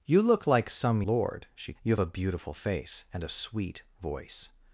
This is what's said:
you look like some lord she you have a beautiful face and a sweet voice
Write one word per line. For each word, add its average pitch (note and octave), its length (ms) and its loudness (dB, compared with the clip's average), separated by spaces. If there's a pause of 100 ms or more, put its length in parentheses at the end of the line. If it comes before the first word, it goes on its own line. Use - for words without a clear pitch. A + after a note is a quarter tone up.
you E3+ 160 6
look A3+ 260 4
like B2 220 4
some A2+ 360 2
lord A2+ 480 -2
she - 300 -14
you A2+ 100 2
have G#2 80 2
a F#2 80 2
beautiful F2 460 -4
face - 600 -4
and F2 100 -6
a D#2 60 -6
sweet - 540 -4 (180)
voice - 500 -6 (220)